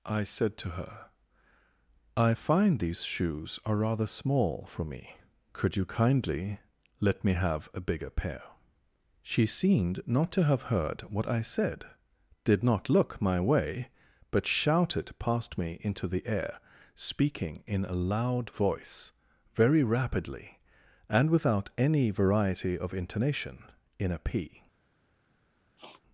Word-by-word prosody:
I 110 -1 -1
said 110 +1 0
to 95 - -5
her," 90 +1 -11 1.1
I 115 0 +5
find 160 - +3
these 85 0 -2
shoes 80 -4 -3
are 105 0 +1
rather 110 +1 0
small 125 - +1
for - - -7
me. 70 -6 -11 0.4
Could - - -1
you 95 - 0
kindly 105 - +1 0.4
let 100 -2 +1
me 100 -3 +4
have 85 -4 -1
a - - -7
bigger - - -4
pair?" - - -6 0.8
She 115 - +2
seemed 105 - +3
not 135 +8 +2
to 185 - +3
have 140 -5 +1
heard - - -1
what 110 +1 -3
I 115 -2 0
said, 115 - -1 0.6
did 105 +3 +4
not 115 -5 +2
look - - +3
my 90 -3 +1
way, 125 0 +1 0.4
but - - +1
shouted 165 +3 +2
past 115 -1 -2
me 85 -1 -4
into 100 -3 -3
the 90 +1 -3
air, - - -3 0.3
speaking 140 - -1
in 100 -4 -2
a 90 -1 -3
loud 120 +3 -1
voice, 100 -10 -2 0.4
very 140 +7 +6
rapidly, 120 +2 -3 0.5
and 145 +5 +5
without 140 -12 +3
any 135 -2 +3
variety 95 -2 +1
of 90 0 -6
intonation 105 +10 -3 0.3
in 95 -3 -1
a 85 - -5
P. - - -6
110 Hz, 135 wpm, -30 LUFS, 95-125 Hz, 1.1 s, very